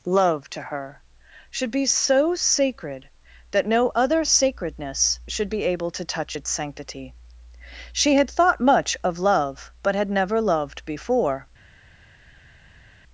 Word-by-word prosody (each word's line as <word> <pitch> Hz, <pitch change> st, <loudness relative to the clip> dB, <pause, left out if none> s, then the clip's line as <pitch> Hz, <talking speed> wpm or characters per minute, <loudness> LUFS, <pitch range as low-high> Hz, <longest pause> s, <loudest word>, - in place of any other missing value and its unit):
Love 180 Hz, -5 st, +1 dB
to 155 Hz, -, -10 dB
her 140 Hz, -1 st, -10 dB, 0.5 s
should 255 Hz, -2 st, -3 dB
be 275 Hz, +4 st, -1 dB
so 270 Hz, +5 st, +3 dB
sacred 235 Hz, -, 0 dB, 0.4 s
that 200 Hz, +1 st, +1 dB
no 230 Hz, +3 st, +3 dB
other 310 Hz, +7 st, +1 dB
sacredness 155 Hz, -, +2 dB
should 215 Hz, -, -3 dB
be 210 Hz, +1 st, -4 dB
able 175 Hz, -1 st, -2 dB
to 180 Hz, -, -7 dB
touch 155 Hz, -3 st, -6 dB
its 150 Hz, -, -6 dB
sanctity. 145 Hz, -3 st, -7 dB, 0.8 s
She 290 Hz, -1 st, +3 dB
had 280 Hz, -2 st, +3 dB
thought 345 Hz, -7 st, +3 dB
much 270 Hz, +2 st, +3 dB
of 180 Hz, -1 st, -2 dB
love, 165 Hz, -8 st, 0 dB
but 200 Hz, 0 st, +1 dB
had 205 Hz, 0 st, -2 dB
never 200 Hz, +2 st, 0 dB
loved 160 Hz, -10 st, -1 dB
before. 150 Hz, -, -2 dB
190 Hz, 130 wpm, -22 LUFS, 150-250 Hz, 0.8 s, so